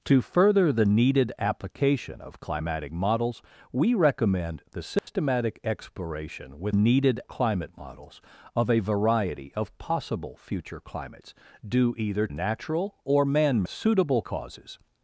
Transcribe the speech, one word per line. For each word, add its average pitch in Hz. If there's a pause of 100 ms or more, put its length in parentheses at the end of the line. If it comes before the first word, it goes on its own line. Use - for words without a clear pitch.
To 135
further 190
the 110
needed 120
application 110
of -
climatic 78
models, 113 (280)
we 175
recommend 98
the 87
systematic 127
exploration 80
with 98
needed 120
climate 104
models 64 (320)
of 117
a 117
variety 101
of 110
possible 117
future 85
climates, - (320)
due 120
either 104
natural 110
or 143
man 139
suitable 175
causes. - (240)